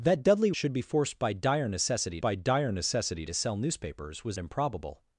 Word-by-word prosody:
That 170 -4 +4
Dudley 205 +1 +6
Should 150 -5 -1
be 130 - -1
forced 145 +2 0
by 115 -5 0
dire 135 +6 +1
necessity 90 -2 0
by 100 +4 0
dire 130 +6 +1
necessity 85 -2 -1
to 85 - -7
sell 110 +3 0
newspapers 100 - -5
was 105 -5 -5
improbable. 85 -3 -5
115 Hz, 185 wpm, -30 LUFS, 90-145 Hz, -, Dudley